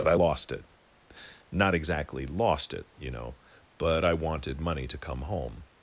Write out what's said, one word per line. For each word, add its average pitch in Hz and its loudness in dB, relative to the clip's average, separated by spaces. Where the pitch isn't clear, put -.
But 80 6
I 85 8
lost 85 4
it. 50 -10
Not 95 4
exactly 76 -2
lost 90 0
it, - -10
you 65 -8
know, 58 -10
but 82 4
I 85 6
wanted 78 -2
money 78 -2
to - -8
come 65 -6
home." 69 -6